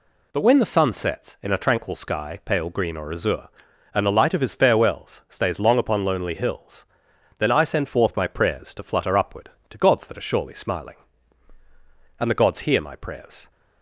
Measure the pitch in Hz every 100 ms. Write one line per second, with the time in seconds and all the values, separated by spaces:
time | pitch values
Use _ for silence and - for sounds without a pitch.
0 | _ _ _ 156 202 277 214 170 147 -
1 | 98 67 - - 101 98 - 117 - 87
2 | - 80 73 87 - 98 82 92 87 78
3 | 76 85 104 85 - - _ _ _ 104
4 | 101 104 143 170 127 - 131 110 113 73
5 | - - _ - 98 87 107 123 110 104
6 | 95 92 90 82 117 - _ - _ _
7 | _ _ _ _ 107 127 160 156 143 123
8 | 113 - 90 - 98 69 - - - 95
9 | 95 98 - - - _ _ - 190 127
10 | - - - 110 78 - - 87 64 -
11 | _ _ _ _ _ - - - - _
12 | _ _ 117 107 104 - - 120 73 67
13 | - 76 - - - _ _ _